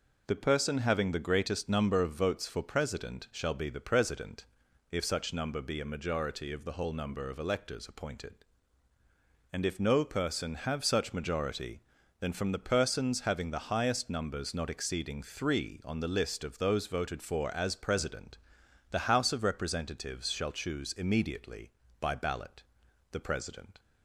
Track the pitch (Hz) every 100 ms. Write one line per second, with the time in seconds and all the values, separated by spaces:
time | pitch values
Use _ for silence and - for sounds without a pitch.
0 | _ _ - 101 - 139 147 139 117 104
1 | 98 85 78 92 95 101 - 104 104 95
2 | 87 78 95 85 - 87 - 139 151 90
3 | 60 62 - - 82 71 76 64 - 120
4 | 110 73 50 - - _ _ _ _ 85
5 | - 87 - 85 80 73 69 78 73 73
6 | 85 80 76 - 73 73 78 78 85 80
7 | 73 69 67 67 82 104 - 58 - -
8 | 76 65 - - _ _ _ _ _ _
9 | _ _ _ _ _ 92 92 - 101 135
10 | 151 101 87 - 85 78 131 143 - 117
11 | - 90 80 80 69 60 62 57 _ _
12 | _ _ 92 87 101 95 - 123 127 -
13 | 127 123 - 90 85 76 - 110 123 120
14 | - 85 78 71 69 85 80 76 - 87
15 | 71 71 - - 143 131 57 - - 80
16 | 82 95 82 - 73 - 92 104 - 87
17 | 87 78 - 82 71 82 95 - - 101
18 | 80 52 - - - - - - _ 110
19 | - 120 127 135 107 - 90 85 76 76
20 | 67 64 - - 78 - 90 73 69 -
21 | 92 110 101 64 - 53 57 _ _ _
22 | 76 67 78 64 50 - _ _ _ _
23 | _ - - 69 - - - - _ _